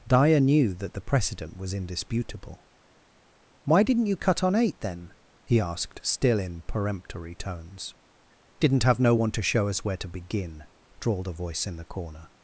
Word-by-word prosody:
Dyer 140 +5 +6
knew 135 -6 +5
that 95 +2 -8
the 100 - -8
precedent 100 - -2
was 95 0 -6
indisputable. 100 +5 -6 1.0
"Why 165 +8 +6
didn't 235 -1 +2
you 200 -2 0
cut 185 0 +1
on 185 +2 +3
eight 225 -6 +1
then?" 85 -5 -8 0.3
he 115 - +3
asked, 85 -4 -4
still 120 -5 +3
in 85 -3 -7
peremptory 95 -5 -6
tones. 90 +1 -9 0.7
"Didn't 135 -5 +4
have 125 0 +5
no 120 -2 +6
one 115 -1 +2
to 110 - -2
show 100 +2 +2
us 100 -2 -2
where 100 -3 -2
to 95 - -7
begin," 90 -3 -7 0.3
drawled 95 -5 -2
a - - -4
voice 85 0 -4
in 90 -4 -7
the 85 - -11
corner. 80 -2 -11
100 Hz, 175 wpm, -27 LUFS, 90-125 Hz, 1.0 s, Dyer